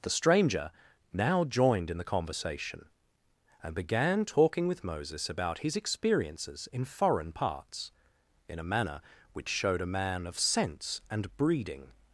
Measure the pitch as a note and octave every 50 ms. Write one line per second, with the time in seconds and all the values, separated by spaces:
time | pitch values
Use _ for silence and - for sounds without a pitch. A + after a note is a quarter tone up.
0 | - F#2+ - - - D#3+ E3+ G3+ G3 C3+ G2 D#2+ D2 - _ - - - _ _
1 | _ _ - F2+ G#2+ C3+ F#3 F3+ F3 C3+ - B2 B2+ C3 A#2 F#2+ E2+ D#2+ E2+ E2+
2 | F2+ - - F#2 E2+ D#2+ - - - E2+ D2+ C#2+ - - - D#2+ D#2+ - _ _
3 | _ _ _ _ _ _ _ _ _ _ _ _ - E2 D#2+ F#2+ F2+ E2+ A2 A2+
4 | C3+ E3+ F#3+ G#3+ G#3+ - - C#3+ D#3 D#3+ - F3 F3 F3+ F3+ - - F2+ D#2+ D2+
5 | D2 - D#2 D2+ - - E2+ - F#2 E2+ E2+ - - D#3 D3+ G#3+ - - - -
6 | - A3 A3 D#3+ F#2 D2+ D#2 D#2+ - - C#2+ - - - - B2 B2+ - - -
7 | G3 F#3 C3 F2 D#2 E2 D#2+ - C#3 G#2+ D2+ C2+ - _ - - - - _ _
8 | _ _ _ _ _ _ _ _ _ - D#2+ E2 E2 F2 G2+ A#2 A2+ E2 C#2+ D2
9 | - - - - - _ - - - - - - - G2+ F#2 F2+ F#2 F2+ F#2 F#2+
10 | F#2+ F#2+ F#2 F2+ F2 F2 - - - - - A#3 F#3+ G2 D2 - - - - -
11 | - - G#2+ G#2+ G2 - - - C#3 D#3+ E3+ C#3+ G#2 E2+ C#2 C2+ C2+ - - _
12 | _ _